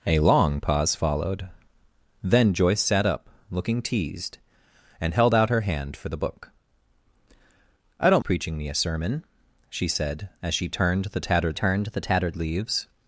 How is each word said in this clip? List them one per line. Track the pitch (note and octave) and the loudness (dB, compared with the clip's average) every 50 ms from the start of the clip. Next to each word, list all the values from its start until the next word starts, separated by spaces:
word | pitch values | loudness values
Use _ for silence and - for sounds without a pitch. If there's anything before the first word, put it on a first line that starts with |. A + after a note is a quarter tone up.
| _ | _
A | - E2 D#2 | 2 2 4
long | D#2 F2+ C3 D3+ G2+ D2+ C#2+ C#2+ | 6 6 6 6 4 2 0 0
pause | - - D2+ D2 D2+ D#2 - | 0 0 0 0 0 -2 -2
followed. | - E2 D#2 D2 D2+ - F#2 G2 - F#2 F#2 - _ _ _ _ _ _ _ _ _ _ _ _ _ - | -2 -2 -2 0 -2 -2 -4 -6 -6 -10 -16 -16 _ _ _ _ _ _ _ _ _ _ _ _ _ 0
Then | F#2 A#2+ B2 A#2+ G#2 F2+ | 2 4 4 4 4 4
Joyce | - F#2 F2 G#2 - | 4 4 4 4 2
sat | - - G#2 G2 G#2 | 0 0 0 2 2
up, | G2+ D2+ - _ - _ _ _ _ | 0 -2 -2 _ -20 _ _ _ _
looking | - F2+ - - A2+ A#2+ | -6 -4 -4 -2 -4 -4
teased, | A#2+ - C3+ A2 E2 C#2 - F2+ - - - _ _ _ _ _ _ _ _ _ _ _ _ _ | -4 -2 -2 -2 -2 -4 -6 -10 -12 -12 -14 _ _ _ _ _ _ _ _ _ _ _ _ _
and | E2+ E2 E2 | -4 -2 2
held | A#2+ A#2 A#2+ A2+ | 4 4 6 6
out | A2 A2 A2 | 4 4 4
her | B2 A2+ | 2 -2
hand | G2+ G2+ D#2+ C#2+ C#2 C#2+ C#2+ | 0 -2 -2 -2 -4 -6 -10
for | - - D#2+ | -10 -8 -8
the | E2 | -6
book. | D2 - - - _ - - _ _ _ _ _ _ _ _ _ _ _ _ _ _ _ _ - _ _ _ _ _ _ _ _ _ _ _ _ _ | -4 -6 -6 -6 _ -20 -20 _ _ _ _ _ _ _ _ _ _ _ _ _ _ _ _ -20 _ _ _ _ _ _ _ _ _ _ _ _ _
"I | - - | 4 4
don't | G3 D3 | 4 4
preaching | - - F#2 E2 - E2 D#2+ | 4 0 -2 -2 0 -4 -6
me | D#2 D2 C#2+ | -6 -6 -6
a | C#2+ | -4
sermon," | - - E2+ D#2+ D#2+ D#2+ F#2 C3 D#3+ - _ _ _ _ _ _ _ _ _ | -4 -2 -2 -2 -2 -2 -2 -4 -4 -8 _ _ _ _ _ _ _ _ _
she | - - F#2+ | -6 -4 -4
said, | E2 - - D#2 D2 D2 D#2 G2+ - _ _ - | -2 -2 -2 -2 -2 -4 -6 -8 -14 _ _ -6
as | E2+ E2 | -4 -4
she | - F#2 E2 | -2 -4 -6
turned | - - F#2+ F2+ F#2 F#2+ F#2 | -2 0 0 2 2 0 -2
the | G2 - - | -2 -4 -6
tattered | - - F#2 F2 F2 E2 | -2 0 0 2 2 0
turned | D#2 - - F#2+ F#2+ G2+ G#2 | -2 0 0 0 0 0 -2
the | - - G2 | -4 -6 -8
tattered | - - F#2+ F2+ F#2 E2+ E2 | -2 0 0 0 0 -2 -2
leaves. | F2 E2 D#2+ D#2+ F#2 A2+ - - - - _ _ _ _ | -2 -4 -2 -2 -4 -4 -4 -6 -6 -6 _ _ _ _